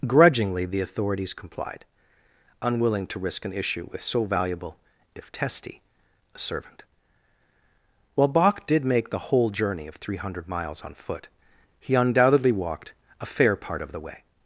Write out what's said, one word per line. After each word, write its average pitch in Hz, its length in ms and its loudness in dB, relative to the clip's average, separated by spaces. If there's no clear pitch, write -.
Grudgingly 117 580 6
the 95 160 -2
authorities 98 520 -2
complied, - 520 -10
unwilling 117 460 0
to - 120 -8
risk 90 260 -4
an 95 80 -6
issue 95 380 -4
with - 120 -10
so 120 200 0
valuable, 90 540 -2
if - 160 -18
testy, - 500 -6
a - 60 -12
servant. - 440 -6
While 139 120 6
Bach 170 380 2
did 151 180 2
make 127 260 0
the 95 100 -4
whole 123 300 2
journey 101 380 -4
of 78 80 -14
three 98 220 -8
hundred 90 300 -8
miles 82 340 -6
on 78 140 -12
foot - 340 -10
he - 160 0
undoubtedly 127 560 6
walked 87 420 -4
a - 60 -8
fair 113 300 2
part 82 260 -8
of 76 100 -10
the 85 80 -8
way. 78 240 -14